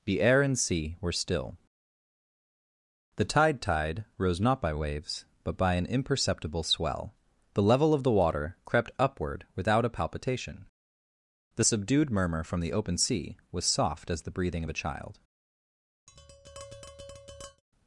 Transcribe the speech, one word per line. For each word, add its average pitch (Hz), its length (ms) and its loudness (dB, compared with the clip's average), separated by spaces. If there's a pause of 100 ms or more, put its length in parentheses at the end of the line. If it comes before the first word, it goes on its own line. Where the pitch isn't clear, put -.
The 95 160 2
air 127 200 6
and 135 160 2
sea 82 420 -2
were 87 120 -2
still. 73 460 -2 (1600)
The 107 80 2
tide 151 360 4
tide 80 440 0 (100)
rose 90 240 0
not 127 220 2
by 80 100 0
waves, 76 540 -6 (180)
but 82 140 -6
by 92 160 2
an 90 120 2
imperceptible 92 800 -2
swell. - 520 -4 (380)
The 104 80 2
level 135 320 6
of 135 100 0
the 131 80 4
water 80 520 2
crept - 340 0
upward 82 480 -4 (100)
without 107 300 2
a 113 40 -2
palpitation. 101 760 -6 (880)
The 113 100 2
subdued 131 460 2
murmur 87 340 0
from 87 160 -4
the 85 140 -2
open 90 240 -2
sea - 400 -2 (120)
was - 160 -4
soft 92 460 -2
as 82 100 -4
the 80 100 -12
breathing 87 320 -2
of 80 60 -4
a 78 60 -6
child. - 440 -8 (2750)